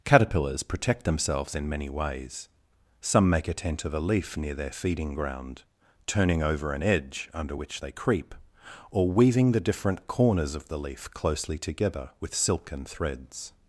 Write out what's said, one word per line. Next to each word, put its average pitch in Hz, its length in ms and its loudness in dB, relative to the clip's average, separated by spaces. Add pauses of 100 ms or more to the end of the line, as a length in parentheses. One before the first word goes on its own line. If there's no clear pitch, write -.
Caterpillars 90 600 4
protect - 420 -2
themselves 73 500 0
in 73 140 -4
many 73 200 -4
ways; 67 600 -6 (520)
some 98 280 6
make 82 180 2
a 82 60 -4
tent 80 320 -4
of 76 80 -2
a 78 60 -2
leaf 90 360 0
near 76 200 -4
their 69 160 -6
feeding 78 440 -4
ground, 65 500 -8 (420)
turning 90 360 2
over 76 300 0
an 71 100 -4
edge 80 520 0
under 76 220 -6
which 73 280 -10
they 69 120 -10
creep, - 440 -2 (560)
or 92 180 2
weaving 123 440 6
the 110 80 2
different 95 460 -2
corners 92 460 2
of 76 140 -8
the 78 120 -6
leaf 71 340 -10
closely - 440 -2
together 82 600 -4
with 82 160 -8
silken 78 500 -2
threads. - 680 -8 (160)